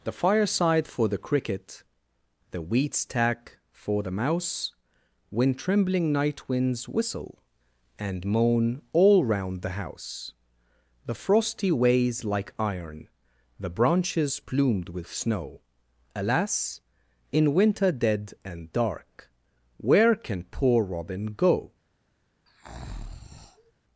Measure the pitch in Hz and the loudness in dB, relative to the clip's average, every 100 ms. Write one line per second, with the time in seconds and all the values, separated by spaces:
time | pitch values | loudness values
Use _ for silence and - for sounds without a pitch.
0 | - - 180 214 202 - 170 160 156 - | -8 0 2 2 2 2 2 2 0 -2
1 | 110 101 - 143 - 98 - - _ _ | 0 0 0 -2 0 -6 -6 -20 _ _
2 | _ _ _ _ _ 90 82 117 147 - | _ _ _ _ _ -8 0 0 0 -4
3 | - 123 117 117 - - _ _ - 104 | -4 0 0 -2 -10 -20 _ _ -2 -2
4 | 98 92 127 170 - - - _ _ _ | -2 -2 -2 -2 -4 -8 -10 _ _ _
5 | _ _ _ 104 135 131 - 202 185 185 | _ _ _ 0 0 0 0 0 2 0
6 | 160 143 147 - - 127 127 120 - 220 | 0 0 0 -4 -4 0 0 -2 -4 -4
7 | 226 87 78 - _ _ _ _ _ - | -4 -6 -10 -14 _ _ _ _ _ -8
8 | 101 92 95 110 117 120 117 127 _ 165 | -6 -4 0 2 4 4 2 -2 _ 4
9 | 196 196 123 101 95 92 95 92 85 - | 6 6 4 0 -2 -4 -4 -4 -6 -10
10 | - - - _ _ _ _ _ _ _ | -14 -14 -16 _ _ _ _ _ _ _
11 | - 117 - 214 214 - 190 135 123 127 | -8 -6 2 2 2 -2 0 4 4 4
12 | 123 117 107 101 101 - 107 92 80 78 | 2 -2 -2 -2 -4 -4 -2 -2 -8 -12
13 | 82 _ _ _ _ - 98 87 123 180 | -16 _ _ _ _ -8 -6 2 2 4
14 | 180 165 143 - - 131 139 101 85 87 | 0 0 -2 -4 -4 0 2 0 -2 -8
15 | 82 - 117 131 69 - _ _ _ _ | -8 -4 -2 -2 -4 -12 _ _ _ _
16 | _ 104 101 135 202 - - - _ _ | _ -4 0 0 0 -4 -6 -10 _ _
17 | _ _ _ 156 151 151 214 202 196 131 | _ _ _ 2 4 4 2 4 0 2
18 | 113 107 104 - 95 85 80 120 113 82 | 0 0 -4 -12 -12 -10 -6 -2 0 -2
19 | - - - _ _ _ _ _ 110 175 | -12 -20 -20 _ _ _ _ _ 4 6
20 | 233 226 - 95 - - 131 120 92 87 | 6 2 -2 -6 -6 0 2 4 2 -4
21 | 85 92 107 104 180 98 - _ _ _ | -6 -6 -6 0 2 2 -2 _ _ _
22 | _ _ _ _ _ _ - - - - | _ _ _ _ _ _ -18 -14 -12 -12
23 | - - - - - _ _ _ _ | -12 -14 -18 -20 -20 _ _ _ _